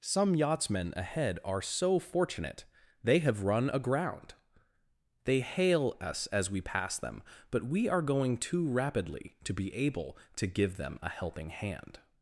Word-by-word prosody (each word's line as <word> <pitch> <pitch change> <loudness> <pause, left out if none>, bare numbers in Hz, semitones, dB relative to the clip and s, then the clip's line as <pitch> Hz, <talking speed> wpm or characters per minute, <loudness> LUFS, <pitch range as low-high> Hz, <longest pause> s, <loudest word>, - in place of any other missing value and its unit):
Some 195 -1 +4
yachtsmen 150 - +1
ahead - - -2
are 95 -1 -1
so 180 - +3
fortunate, 175 0 -2 0.4
they 165 - +7
have 125 - +1
run 110 +7 +3
aground. 135 0 -1 0.9
They 130 +1 +4
hail 170 -1 +3
us - - -3
as 100 -2 +1
we 95 -2 -3
pass 90 - -2
them, - - -8 0.3
but 120 -2 0
we 185 - +1
are 180 -4 +3
going 135 -5 +2
too 175 +7 0
rapidly 135 +1 -2
to - - -2
be 95 -1 -4
able 135 +3 -2 0.2
to - - 0
give 95 0 0
them - - -6
a - - -4
helping 80 0 -7
hand. 100 0 -8
130 Hz, 155 wpm, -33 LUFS, 100-165 Hz, 0.9 s, they